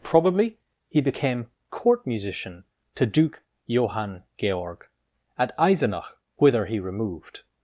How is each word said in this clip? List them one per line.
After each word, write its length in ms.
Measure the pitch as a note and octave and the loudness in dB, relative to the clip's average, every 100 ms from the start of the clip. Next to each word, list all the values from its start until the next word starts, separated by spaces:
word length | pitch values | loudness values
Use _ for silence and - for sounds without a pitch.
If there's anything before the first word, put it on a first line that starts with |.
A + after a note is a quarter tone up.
Probably 540 | - E3 F3 F#3 A3+ - _ _ _ | 4 4 4 0 -2 -4 _ _ _
he 120 | D3+ | 0
became 460 | C3+ - C3+ B2 A#2 _ _ | 0 -2 -4 -4 -8 _ _
Court 360 | - A#3+ A#3+ - | 0 2 2 0
musician 580 | A2+ G2 - F#2+ F2 _ _ _ - | -4 -4 -8 -10 -14 _ _ _ -2
to 100 | B2 | 0
Duke 360 | D3+ D#3+ - _ _ - | 4 2 0 _ _ -2
Johann 580 | A#2+ A#2 G#2+ G#2 F#2 _ - | 0 0 -2 -6 -10 _ -4
Georg, 460 | G#2 F#2 F2 F2 - _ _ _ _ - | -2 -2 -6 -12 -20 _ _ _ _ -4
at 180 | B2 - | -4 2
Eisenach, 580 | E3+ F#3+ B2 F2 - _ _ _ | 2 2 0 -2 -10 _ _ _
whither 280 | C#3+ A#2+ G2 | 4 4 -2
he 140 | A2 | -4
removed. 640 | F#2 G2 A2 D#2+ - - _ _ | -4 -4 -4 -6 -12 -20 _ _